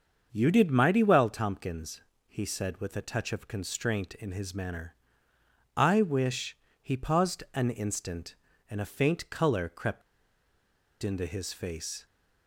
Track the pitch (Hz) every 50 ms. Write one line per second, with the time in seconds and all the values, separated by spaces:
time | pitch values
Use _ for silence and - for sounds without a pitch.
0 | _ _ _ _ _ _ - 104 113 151 185 233 214 160 131 123 127 156 185 233
1 | 220 202 185 143 123 107 - - 113 104 98 - - 95 82 80 80 - - -
2 | _ _ _ _ _ _ - - 104 - - - 98 95 87 - 101 98 - 107
3 | - - - 117 - - 113 101 - - - 101 90 - - - - 120 110 104
4 | 95 - - - 113 98 90 101 101 90 90 98 92 90 87 82 82 82 _ _
5 | _ _ _ _ _ _ _ _ _ _ _ _ _ _ _ - 135 160 196 220
6 | 214 165 139 131 131 127 127 - - - - _ _ _ _ _ _ - 135 127
7 | - - 156 170 190 175 - - - _ - 135 123 120 117 117 104 104 - -
8 | - 98 87 85 82 - - _ _ _ _ _ _ _ 107 104 104 - - -
9 | 135 147 170 - - _ - - 165 151 120 95 87 82 _ - - 117 - _
10 | _ _ _ _ _ _ _ _ _ _ _ _ _ _ _ _ _ _ _ _
11 | - 104 98 90 90 82 104 98 90 - - - - 90 82 78 - - - -
12 | - _ _ _ _ _ _ _ _